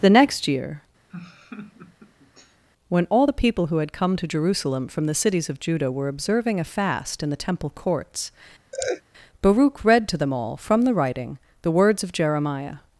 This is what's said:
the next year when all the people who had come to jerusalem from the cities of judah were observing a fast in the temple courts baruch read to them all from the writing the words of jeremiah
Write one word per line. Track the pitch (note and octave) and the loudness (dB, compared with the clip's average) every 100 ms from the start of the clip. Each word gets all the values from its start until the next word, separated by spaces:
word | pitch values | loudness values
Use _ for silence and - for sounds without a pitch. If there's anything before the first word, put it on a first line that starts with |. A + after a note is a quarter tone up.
the | G3 | 8
next | A3 C#4+ - - | 8 6 2 -2
year | C3 C3+ D3 _ _ _ F3 F3 - - G#3+ G#3 _ F3+ _ G#3 _ _ - _ _ _ _ _ | -2 -4 -12 _ _ _ -18 -18 -20 -20 -18 -18 _ -20 _ -20 _ _ -20 _ _ _ _ _
when | F3 F3 | -2 2
all | A3+ | 2
the | C#4+ | 2
people | - A#3 A3 E3+ | 2 0 2 0
who | D#3+ | 0
had | D#3 | -2
come | - F#3 F#3 | -2 -2 0
to | D#3 | -2
jerusalem | D#3 E3 G3 C#3+ C3 B2+ | -2 0 0 -2 -4 -4
from | - D#3 | -4 -2
the | |
cities | D3+ A3 F#3 D#3 | 0 0 0 -4
of | C3+ | -6
judah | - E3 C3+ | -4 -2 -2
were | C3 C#3 | -2 -6
observing | C#3 - A3+ A#3 G3 | -4 -2 -2 0 -4
a | |
fast | D#3 - G3 C3 - - | -4 -4 -2 -4 -8 -8
in | D3+ | -6
the | C#3+ | -4
temple | - F3 D3 | -4 -4 -6
courts | - F#3+ D#3+ - - - _ - - _ - - F#4 _ - - _ | -6 -4 -2 -4 -10 -12 _ -20 -20 _ -6 -4 -4 _ -20 -20 _
baruch | F#3+ G#3 C#4 - G#3+ | 4 6 4 2 4
read | A#3 G#3+ | 4 2
to | D#3 | -2
them | C#3+ | -2
all | C3 A2+ C#3+ | -2 -4 -8
from | - A3 | 0 2
the | B3+ | 2
writing | G#3 C3 B2+ A#2+ C#3+ _ _ | 2 0 -4 -10 -12 _ _
the | E3+ | 0
words | E3 G3+ G3+ | 4 4 2
of | F3+ | -4
jeremiah | - D#3 D3+ D3 C#3 C#3 C#3+ _ | -2 0 0 -2 -4 -8 -14 _